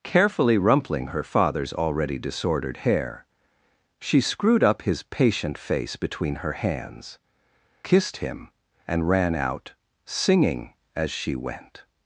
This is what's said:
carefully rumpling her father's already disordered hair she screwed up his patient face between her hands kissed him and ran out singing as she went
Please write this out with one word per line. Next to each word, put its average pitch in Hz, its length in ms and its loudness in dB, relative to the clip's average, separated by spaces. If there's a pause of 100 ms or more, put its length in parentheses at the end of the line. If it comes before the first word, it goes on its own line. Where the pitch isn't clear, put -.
carefully 156 540 4
rumpling 92 520 2
her 76 140 -4
father's 78 500 0
already 76 440 -2
disordered 67 600 -4
hair 67 480 -2 (760)
she - 200 2
screwed 208 440 2
up 107 180 4
his 87 220 -2
patient 95 560 0
face 67 360 -4
between 76 420 -4
her 76 160 -4
hands 60 680 -6 (640)
kissed - 340 2
him - 320 -8 (380)
and 82 200 2
ran 90 280 4
out 67 380 -4 (320)
singing 82 680 0 (220)
as 80 160 -2
she - 240 -6
went 62 480 -10 (220)